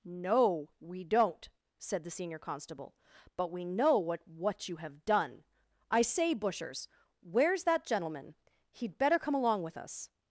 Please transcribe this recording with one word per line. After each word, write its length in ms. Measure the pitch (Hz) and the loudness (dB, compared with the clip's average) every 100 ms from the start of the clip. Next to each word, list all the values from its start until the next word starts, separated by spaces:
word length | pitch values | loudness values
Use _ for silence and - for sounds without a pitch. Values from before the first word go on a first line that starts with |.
"No, 680 | 180 180 180 240 226 165 147 _ | -12 -8 2 6 6 4 -6 _
we 240 | 165 185 | -12 -10
don't," 440 | 165 220 208 - - _ _ _ | 2 4 4 2 -18 _ _ _
said 260 | - 185 | -6 -6
the 60 | 160 | -6
senior 300 | - 175 160 | -8 -8 -8
constable; 560 | - 147 - 139 127 _ _ - - - | -6 -8 -8 -14 -14 _ _ -20 -12 -6
"but 140 | 175 | -4
we 120 | 180 | -4
know 360 | 175 185 302 247 | -4 2 4 4
what 280 | 165 170 - | 2 -4 -8
what 400 | 160 190 - - | -4 -4 -4 -8
you 100 | 160 | -8
have 280 | 160 143 | -10 -8
done. 380 | - 214 147 104 _ _ _ _ _ | 2 2 2 -8 _ _ _ _ _
I 100 | 226 | 2
say, 320 | 233 - 339 | 2 2 2
Bushers, 540 | 247 208 - 139 135 - _ _ _ | 2 -2 -4 -8 -10 -14 _ _ _
where's 440 | 175 190 320 370 | -2 2 2 2
that 200 | 330 330 | 2 0
gentleman? 480 | - 214 165 151 143 - _ _ _ | 0 -2 -2 -6 -12 -20 _ _ _
He'd 260 | - 220 - | -10 -10 0
better 220 | 277 330 | 2 2
come 160 | - | 2
along 260 | 277 240 208 | 2 2 0
with 160 | 165 - | -2 -8
us." 320 | - - - _ _ | -12 -12 -14 _ _